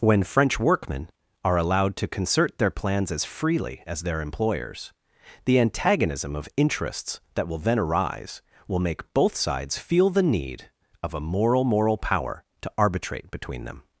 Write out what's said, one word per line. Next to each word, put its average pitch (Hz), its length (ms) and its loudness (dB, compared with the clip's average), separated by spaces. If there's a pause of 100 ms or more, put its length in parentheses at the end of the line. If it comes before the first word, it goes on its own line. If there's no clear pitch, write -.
When 107 200 6
French 139 360 2
workmen 110 500 -2 (360)
are 90 140 4
allowed 95 380 2
to 104 100 -2
concert - 500 -2
their 101 140 2
plans 98 400 -2
as 87 120 -4
freely 120 640 -4
as 80 160 -6
their 82 180 -2
employers, 76 720 -4 (540)
the 127 140 6
antagonism 110 760 2
of 76 220 -6
interests - 640 -2 (160)
that 90 120 -2
will 82 120 -4
then 110 180 0
arise 82 640 -2 (260)
will 92 120 0
make 87 340 -2
both 170 220 4
sides 69 420 -4
feel 180 320 4
the 190 140 2
need 73 480 0 (320)
of 80 100 -4
a 76 80 -4
moral 110 440 2
moral 110 320 2
power 69 460 -2 (180)
to - 180 -8
arbitrate 90 500 0
between 62 360 -8
them. - 180 -12 (160)